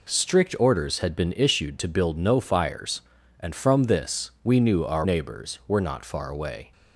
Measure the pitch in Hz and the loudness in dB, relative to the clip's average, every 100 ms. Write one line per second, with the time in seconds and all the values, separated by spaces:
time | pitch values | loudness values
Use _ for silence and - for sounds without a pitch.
0 | - - - 185 185 - 123 92 73 - | -4 -4 2 2 2 2 2 2 0 -2
1 | 90 78 87 90 139 - 73 71 90 85 | -2 0 -2 2 0 0 -4 -6 -4 0
2 | 85 80 92 131 - 92 82 - - - | 0 0 2 2 2 0 0 -4 -10 -10
3 | _ _ _ _ 87 - 131 135 120 90 | _ _ _ _ -10 0 4 4 4 2
4 | - - - _ 113 127 117 92 78 80 | 0 -8 -8 _ 2 4 6 4 2 0
5 | 78 85 67 53 - - - 101 87 65 | 2 0 -2 -12 -12 -14 -2 0 0 -6
6 | - 76 69 73 76 58 - _ _ | -8 -8 -8 -6 -8 -8 -14 _ _